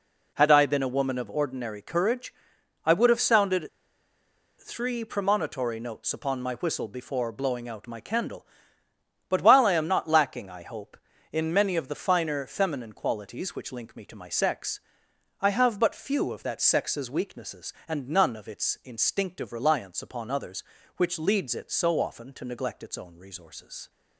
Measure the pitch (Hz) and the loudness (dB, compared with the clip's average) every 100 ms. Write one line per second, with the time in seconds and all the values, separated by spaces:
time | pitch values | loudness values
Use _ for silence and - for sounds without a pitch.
0 | _ _ _ - 147 147 143 139 135 131 | _ _ _ 2 8 8 8 2 2 0
1 | 135 127 117 147 143 127 120 104 - 170 | 0 -2 -4 -2 -2 -2 -6 -6 -2 0
2 | 196 247 - _ _ _ _ _ - 170 | 2 0 -6 _ _ _ _ _ 0 4
3 | 240 233 - 226 196 180 156 _ _ _ | 6 4 4 4 4 0 -2 _ _ _
4 | _ _ _ _ _ _ - - 247 240 | _ _ _ _ _ _ -14 -6 -4 -4
5 | 226 208 190 208 160 - 120 113 117 110 | -2 0 2 2 0 -2 -2 -2 -6 -6
6 | - 127 139 131 127 120 170 - 110 120 | -6 -4 -2 -2 -4 -2 -2 -2 -6 -6
7 | - 131 117 107 135 123 120 110 120 117 | -4 -2 -2 -2 -2 -2 -6 -10 -8 -12
8 | - 226 185 92 _ _ _ _ _ _ | -4 -4 -4 -8 _ _ _ _ _ _
9 | _ _ _ 180 180 269 233 175 156 185 | _ _ _ 4 8 8 6 2 2 0
10 | 160 156 143 127 98 90 85 113 101 - | 4 4 4 -4 -10 -12 -10 -10 -10 -20
11 | _ _ _ 160 160 180 202 175 135 147 | _ _ _ -2 0 2 2 0 -2 -4
12 | - 180 160 147 135 - 190 139 113 - | 2 2 2 -4 -6 -2 0 0 -8 -6
13 | 139 110 101 120 185 - - 123 117 - | -2 -2 -6 -8 -8 -8 -8 -10 -10 -14
14 | 104 107 87 - 190 131 - - _ _ | -14 -14 -8 -2 -2 -2 -8 -10 _ _
15 | _ _ _ _ 202 202 247 202 226 - | _ _ _ _ 0 4 2 4 0 0
16 | - 277 143 107 127 113 - 151 - - | -4 -2 -2 -4 -6 0 2 2 0 -6
17 | 123 143 202 - 107 92 - - - 156 | -2 -2 -4 -8 -14 -12 -14 -14 -6 -6
18 | 123 175 160 110 107 101 - - 131 117 | 0 2 2 0 -10 -6 -6 -6 -10 -4
19 | - - 190 185 113 117 139 143 95 - | -2 0 -4 -6 -8 0 2 2 -2 -10
20 | 110 123 110 135 98 98 _ - _ - | -8 -8 -4 -4 -4 -10 _ -20 _ -2
21 | 180 - 160 214 135 117 - - 170 160 | -2 2 2 2 0 -6 -4 -2 0 2
22 | 90 - 120 - 127 120 127 - 110 - | 0 -4 -14 -10 -8 -4 -4 -6 -10 -10
23 | 90 85 95 90 82 - - - - _ | -10 -16 -16 -16 -16 -18 -16 -16 -16 _
24 | _ | _